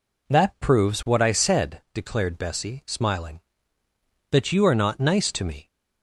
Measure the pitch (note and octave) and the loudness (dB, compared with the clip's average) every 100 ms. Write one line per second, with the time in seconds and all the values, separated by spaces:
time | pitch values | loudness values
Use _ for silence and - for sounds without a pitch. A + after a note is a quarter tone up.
0 | _ _ _ C#3+ G3 _ - B2 G2 G#2 | _ _ _ 2 2 _ 2 4 4 -2
1 | - A#2+ A2+ G#2+ - F3 D#2 - _ - | 0 2 2 2 0 0 0 -8 _ -12
2 | - A#2 F2+ E2+ F2+ - G2+ C3 - - | -6 -4 -4 -4 -8 -6 -10 -12 -12 -4
3 | A2 F#2 D#2+ D#2+ _ _ _ _ _ _ | -2 -2 -8 -16 _ _ _ _ _ _
4 | _ _ _ C#3+ - F#3 G3+ A#2 G#2 - | _ _ _ 0 2 2 4 4 0 0
5 | C#3 G3+ - - F#2 D2+ _ _ _ _ | 0 2 -2 -4 -6 -8 _ _ _ _